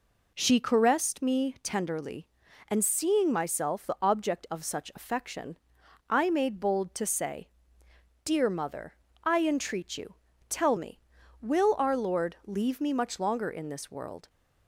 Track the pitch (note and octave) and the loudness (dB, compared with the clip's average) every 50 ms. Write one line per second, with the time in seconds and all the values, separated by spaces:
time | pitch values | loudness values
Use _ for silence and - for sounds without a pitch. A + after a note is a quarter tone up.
0 | _ _ _ _ _ _ _ - - - B3+ A#3 - - B3 A3 A3+ A#3 C#4 D#4+ | _ _ _ _ _ _ _ -4 2 4 4 4 4 4 4 6 6 6 4 4
1 | - - - - C4 B3+ C4 C4 C4+ C4+ B3+ - - - - G3+ F3+ E3 D#3+ D#3 | 0 -4 -4 -2 0 0 2 2 0 -2 -4 -8 -10 -4 -2 -2 -2 -2 -4 -4
2 | C#3+ C#3 - - E3+ _ _ _ _ _ - - - _ G#3+ A3 G#3 - - - | -6 -8 -10 -12 -14 _ _ _ _ _ -20 -20 -6 _ 0 0 2 0 0 0
3 | D#4 F4 G4+ G#4+ G4 E4 A#3 E3+ E3+ F3 - - D#3+ D3 F3 G#3+ - - - _ | 2 2 4 4 4 2 2 0 -2 -2 -2 -2 -2 -2 -2 -4 -4 -8 -4 _
4 | F#3+ G3 G#3+ A3 G3+ G#3 E3+ - - - E3 D#3+ D#3+ - - D3 - - - - | 2 2 2 2 0 -4 -4 -4 -6 -10 -10 -8 -6 -6 -6 -6 -8 -10 -18 -18
5 | - - A#3 B3+ _ - - - - C3+ E3+ _ _ _ _ _ _ - - _ | -8 -6 -6 -6 _ -8 -12 -10 -10 -12 -14 _ _ _ _ _ _ -20 -20 _
6 | _ _ - C4 D#4+ F#4 E4+ D4+ C4+ C4 G#3 F3+ F#3+ G3+ G3 G3 F#3+ F3+ _ - | _ _ 2 2 2 4 2 2 0 0 -2 0 0 2 2 2 -2 -4 _ -6
7 | A3 - - - E3 D3 C#3+ - - _ _ _ _ _ _ _ - - - - | -4 -2 -2 -2 -4 -4 -6 -10 -14 _ _ _ _ _ _ _ -20 -20 -20 -20
8 | _ _ _ _ _ - D#4 D4+ C4 G#3+ F#3 E3 D3+ C#3+ - - - - _ _ | _ _ _ _ _ -2 2 2 2 2 2 -2 -4 -6 -6 -10 -14 -14 _ _
9 | _ _ _ _ - D#4+ E4+ E4+ E4 D#4 D4 C#4 - - - F#3+ F3 - - - | _ _ _ _ -2 0 2 2 2 2 2 0 -2 -2 -4 -6 -6 -6 -10 -10
10 | - - - _ _ _ _ _ _ _ - - D#4+ D4+ A#3+ F3 D#3+ - - _ | -10 -12 -16 _ _ _ _ _ _ _ -2 2 4 4 4 2 -2 -8 -12 _
11 | _ _ _ - - - - - - G#3+ C#4+ F4 G4 G#4+ - - C4+ C4+ C4+ B3+ | _ _ _ -20 -20 -20 -18 -12 -2 0 2 4 6 4 4 4 2 2 2 0
12 | A3 F#3 F3+ F3 E3+ F3 E3+ - - - G3 G3 A3 B3+ B3+ - D4 D4 C#4 B3+ | 0 0 2 2 0 -2 -4 -8 -12 -6 -2 0 0 0 0 0 -2 0 0 0
13 | - - - - F#3+ G3 A3+ B3 G#3+ D#3+ - E3 D#3 D3+ C#3+ C#3 - - - C#3+ | -2 -2 -2 -2 0 0 0 0 -2 -4 -6 -6 -8 -8 -8 -8 -10 -12 -10 -10
14 | B2 A2+ G2 F2 - _ _ _ _ _ _ _ _ | -10 -10 -12 -14 -16 _ _ _ _ _ _ _ _